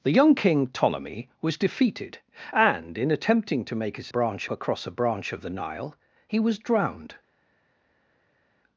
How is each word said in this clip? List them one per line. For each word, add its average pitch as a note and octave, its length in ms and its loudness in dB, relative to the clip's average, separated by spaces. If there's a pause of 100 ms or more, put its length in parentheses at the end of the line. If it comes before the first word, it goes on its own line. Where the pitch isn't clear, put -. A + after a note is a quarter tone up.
The C#3+ 100 2
young C#4+ 200 8
king D#3 320 4
Ptolemy E2 640 -2 (120)
was D#3+ 200 -2
defeated, - 580 0 (340)
and, F2 440 2
in C3+ 140 0
attempting D#3 540 0
to A#2+ 100 -8
make A2 220 -4
his - 160 -14
branch A2+ 420 -2
across - 380 -4
a B2+ 40 -8
branch A2+ 400 -2
of F#2 120 -10
the F2+ 80 -8
Nile, F2+ 440 -8 (320)
he G#3+ 120 -2
was A3 180 0
drowned. G#3 580 -2 (1600)